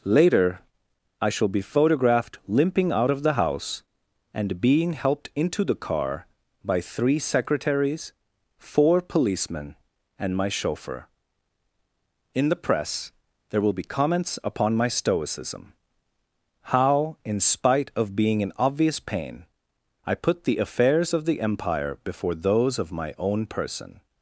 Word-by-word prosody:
"Later 95 - +5 0.6
I - - +2
shall 105 - +1
be 100 0 -1
photographed 130 -3 +3
limping 180 +3 +2
out 125 +4 +2
of 140 0 -2
the 155 +1 +3
house 150 - -2 0.5
and 100 -4 -4
being 155 +7 +4
helped 145 -1 -2
into 175 +7 0
the - - 0
car 70 +1 -4 0.4
by 90 - 0
three 125 - 0
secretaries, 145 0 -1 0.5
four 160 +5 +4
policemen 90 - -2 0.4
and 95 -1 -2
my 95 +1 0
chauffeur. 100 - -4 1.3
In 140 +3 +2
the 175 - +2
press - - -2 0.4
there 105 - 0
will 105 0 +2
be 90 -1 -8
comments 170 +6 0
upon 105 +1 0
my 120 +2 +2
stoicism. 120 - -2 0.9
How, 140 +4 +3
in 105 -2 -3
spite 130 +8 +3
of 105 -4 -2
being 110 0 +2
in 100 - -2
obvious 145 +4 +2
pain, - - -7 0.6
I - - 0
put 170 +1 -1
the - - +1
affairs 160 +7 +2
of 160 -2 0
the 165 -1 0
Empire 75 -10 -2
before 85 - -4
those 110 +10 +2
of - - -4
my 80 -3 -7
own 105 +4 -1
person. - - -7
125 Hz, 135 wpm, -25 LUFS, 100-150 Hz, 1.3 s, Later